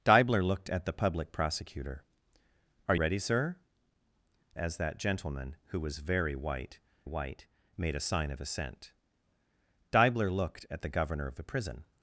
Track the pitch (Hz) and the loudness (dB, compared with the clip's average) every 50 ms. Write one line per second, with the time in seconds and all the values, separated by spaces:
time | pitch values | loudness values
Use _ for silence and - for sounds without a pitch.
0 | _ 110 107 117 127 120 120 101 90 92 95 90 - - 90 87 - 95 - - | _ 8 8 8 8 6 4 4 4 4 2 0 -2 -4 -4 -2 -2 -4 -2 2
1 | 110 95 80 82 78 - - - 80 78 78 - - - - - 67 69 67 67 | 0 0 2 0 -4 -6 -2 -2 -2 -2 -2 -4 -10 -10 -10 -8 -8 -8 -8 -10
2 | _ _ _ _ _ _ _ _ _ _ _ _ _ _ _ _ _ - 98 87 | _ _ _ _ _ _ _ _ _ _ _ _ _ _ _ _ _ 2 4 4
3 | 80 80 92 101 - - 117 120 139 170 180 - _ _ _ _ _ _ _ _ | 4 2 2 0 0 0 2 2 2 -2 -4 -8 _ _ _ _ _ _ _ _
4 | _ _ _ _ _ _ _ _ _ _ _ - 82 85 82 - 85 76 - - | _ _ _ _ _ _ _ _ _ _ _ -4 -4 -4 -2 -2 -4 -4 -4 -2
5 | - 104 95 95 - 78 69 69 65 67 67 _ _ _ - 87 78 76 71 76 | -2 -2 -2 0 -2 -6 -6 -4 -6 -8 -10 _ _ _ -6 -4 -4 -4 -6 -6
6 | 73 85 92 92 85 76 69 67 71 78 69 65 64 - - - _ _ _ _ | -2 0 0 0 0 0 -2 -4 -4 -4 -4 -4 -6 -12 -16 -20 _ _ _ _
7 | _ - 78 80 69 65 65 - - _ _ _ _ _ _ - 87 80 71 71 | _ -8 -6 -6 -6 -6 -8 -14 -18 _ _ _ _ _ _ -4 -2 -2 -2 -2
8 | - - - 82 76 73 69 65 73 - - - 78 62 - _ - - _ _ | -4 -2 -2 -2 -2 -4 -6 -8 -8 -8 -8 -8 -8 -10 -10 _ -20 -20 _ _
9 | _ _ _ _ _ _ _ _ _ _ _ _ _ _ _ _ _ _ - 110 | _ _ _ _ _ _ _ _ _ _ _ _ _ _ _ _ _ _ 6 6
10 | 117 127 120 117 107 95 90 98 92 78 - - - - - 80 - 80 - 85 | 6 6 4 2 0 2 2 0 0 -2 -4 -12 -12 -10 -10 -8 -6 -2 0 0
11 | 78 76 82 76 71 67 67 - - - - 135 107 85 60 - - _ _ _ | 0 0 -2 -4 -4 -6 -8 -10 -10 -6 -6 -6 -6 -6 -10 -10 -16 _ _ _